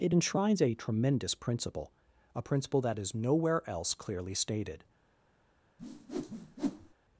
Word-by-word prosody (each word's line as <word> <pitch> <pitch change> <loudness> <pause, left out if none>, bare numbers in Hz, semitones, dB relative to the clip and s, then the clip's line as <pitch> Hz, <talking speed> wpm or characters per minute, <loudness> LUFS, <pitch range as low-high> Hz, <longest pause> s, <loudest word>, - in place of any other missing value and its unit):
It 175 -1 +3
enshrines 195 +4 +4
a 115 -4 +5
tremendous 115 -5 +1
principle, 120 +4 -4 0.4
a - - -4
principle 140 -1 +1
that 115 -3 -1
is 100 -2 -3
nowhere 160 +8 +2
else - - 0
clearly 90 +2 -7
stated. 105 0 -2
120 Hz, 110 wpm, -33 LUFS, 110-160 Hz, 0.4 s, a